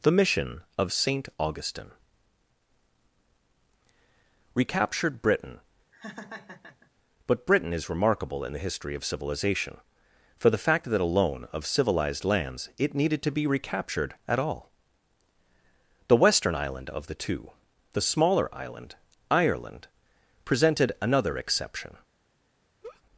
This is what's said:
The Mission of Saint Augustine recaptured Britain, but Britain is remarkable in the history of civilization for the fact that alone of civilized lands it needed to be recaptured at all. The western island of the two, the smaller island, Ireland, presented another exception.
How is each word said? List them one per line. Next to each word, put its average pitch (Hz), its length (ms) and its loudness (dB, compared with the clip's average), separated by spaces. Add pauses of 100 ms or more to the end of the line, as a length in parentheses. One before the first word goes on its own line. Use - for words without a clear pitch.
The 151 80 6
Mission 82 500 2 (180)
of 95 120 0
Saint 135 460 -2
Augustine - 540 -4 (2750)
recaptured 143 680 0
Britain, 78 380 2 (1700)
but - 220 0
Britain 180 260 4
is 82 160 -4
remarkable 85 540 0
in 64 80 -6
the 73 80 -6
history 78 360 -6
of 69 100 -8
civilization 73 720 -2 (600)
for - 120 6
the 110 80 4
fact 160 340 0
that 107 80 2
alone 85 540 2
of 80 120 -6
civilized 82 600 0
lands 78 520 -2
it 147 180 -2
needed 147 280 0
to 151 80 0
be 147 160 -2
recaptured 139 680 -4 (120)
at 123 140 0
all. 135 320 -6 (1400)
The 120 80 10
western 151 360 4
island 69 360 -4
of 76 180 -8
the 78 80 -6
two, 67 360 -6 (420)
the 104 80 0
smaller 160 520 0
island, 120 440 -14 (340)
Ireland, 71 560 0 (560)
presented 143 480 4 (100)
another 107 360 2
exception. - 600 -6 (1200)